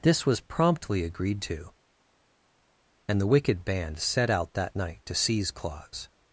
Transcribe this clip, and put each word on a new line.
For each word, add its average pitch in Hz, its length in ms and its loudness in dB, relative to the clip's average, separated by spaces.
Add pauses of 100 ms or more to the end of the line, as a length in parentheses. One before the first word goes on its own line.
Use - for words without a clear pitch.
This - 240 4
was 127 160 4
promptly 160 640 0
agreed 95 400 -2
to, 80 320 -8 (1300)
and 101 140 2
the 98 60 2
wicked 123 360 4
band 85 360 -4
set 123 320 0
out 87 240 0
that 95 200 -4
night 90 300 -4
to - 80 -8
seize 104 380 0
Claus. - 580 -10 (240)